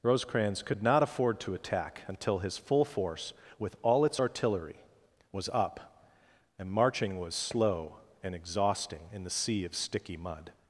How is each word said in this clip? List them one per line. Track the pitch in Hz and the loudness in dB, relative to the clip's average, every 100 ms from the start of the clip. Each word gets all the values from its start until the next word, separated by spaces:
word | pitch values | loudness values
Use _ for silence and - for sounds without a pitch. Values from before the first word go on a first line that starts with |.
Rosecrans | 120 123 - 120 107 95 | 4 2 2 2 2 0
could | - 104 | -4 2
not | 113 147 | 6 6
afford | 147 - 123 107 | 4 4 0 2
to | - | -4
attack | 92 - 95 78 - - | -6 -2 -2 -2 -10 -10
until | 92 - 98 | -4 0 0
his | 92 - | -2 -6
full | - 139 | 2 2
force, | 147 - 92 80 - - - - | 2 0 -4 -4 -10 -14 -20 -6
with | 104 - | -6 0
all | 117 127 | 4 6
its | 147 - | 4 2
artillery, | 123 - 120 98 78 - - _ _ _ _ | 0 0 0 0 -4 -14 -20 _ _ _ _
was | 98 - | -8 -2
up, | 120 95 - - - _ _ _ _ _ - | 0 0 -2 -18 -20 _ _ _ _ _ -12
and | 92 | -4
marching | 104 123 - 107 92 | 4 4 2 -4 -4
was | 85 | -6
slow | - - 120 107 87 78 - - _ | -6 -4 2 2 2 -6 -14 -20 _
and | 95 | -8
exhausting | 90 85 92 101 98 - 78 85 | -8 -6 2 2 2 -4 -10 -12
in | 98 | -12
the | 90 | -8
sea | - - 107 | -4 -2 -2
of | 87 | -2
sticky | - - - - 82 | -6 -6 -6 -6 -10
mud. | 87 78 82 _ | -8 -10 -14 _